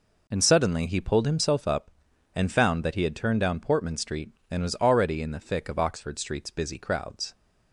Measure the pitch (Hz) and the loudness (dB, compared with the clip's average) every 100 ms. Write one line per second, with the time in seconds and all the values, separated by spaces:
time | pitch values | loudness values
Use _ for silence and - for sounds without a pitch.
0 | _ _ _ 98 - 170 117 82 85 92 | _ _ _ 0 4 4 4 0 0 -2
1 | - 110 123 160 - 147 - 73 - _ | 2 2 2 0 0 0 0 -2 -4 _
2 | _ _ _ - 92 - 113 82 80 - | _ _ _ -2 2 4 4 2 -2 0
3 | 85 78 113 110 95 85 - 156 85 78 | -2 0 0 2 0 -2 0 -2 0 -6
4 | - 76 76 _ _ 90 87 - 123 123 | -6 -6 -8 _ _ -2 -2 2 4 4
5 | 92 78 78 76 - 90 - 82 82 - | 2 0 -4 -8 -4 -4 -4 -2 -2 -4
6 | 73 73 - 73 - - 76 67 - 85 | -12 -10 -6 -8 -6 -6 -6 -6 -4 -4
7 | - - - _ _ _ _ | -4 -10 -12 _ _ _ _